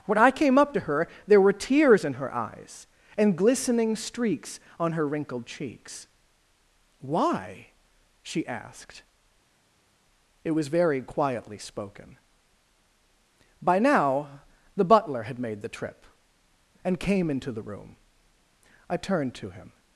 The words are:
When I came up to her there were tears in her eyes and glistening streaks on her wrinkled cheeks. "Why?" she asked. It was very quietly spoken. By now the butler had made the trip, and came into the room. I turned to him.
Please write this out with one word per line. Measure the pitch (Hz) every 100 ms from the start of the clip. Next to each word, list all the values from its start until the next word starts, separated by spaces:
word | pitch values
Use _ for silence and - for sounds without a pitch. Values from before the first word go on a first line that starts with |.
When | - 208
I | 240
came | 262 294 254
up | 285
to | 196
her | - 147 170 - -
there | 202
were | 196
tears | 196 - 277 294 202
in | 151
her | 123 135
eyes | 120 110 - - - - _ _ -
and | 208 165
glistening | 202 262 - 233 226 214
streaks | - - 233 151 - - - -
on | 165
her | 165 147
wrinkled | 151 143 123
cheeks. | 117 - 139 - - - - _ _ _ _ _ _ _ _ _
"Why?" | 135 165 311 226 95 92 - _ _ _ _ _
she | - 175
asked. | - 117 113 - - - _ _ _ _ _ _ _ _ _ _ _ _ _ _
It | 165
was | 156 143
very | 170 175 135
quietly | 113 - 143 117 110 101
spoken. | - - 101 - 98 127 _ _ _ _ _ _ _ _ _ _ _ _ _ _
By | 156 185
now | 262 254 143 135 143 139 _ _ _ -
the |
butler | 180 220 208 127
had | 110 123
made | 120 107
the | 110
trip, | - - - - _ _ _ _ _ _ _
and | 185 185
came | - 202 170
into | 135 131
the | 110
room. | 104 101 107 - _ _ _ _ _ _ _ _ _
I | 175
turned | - 180 135 -
to | 107
him. | 87 87 _ _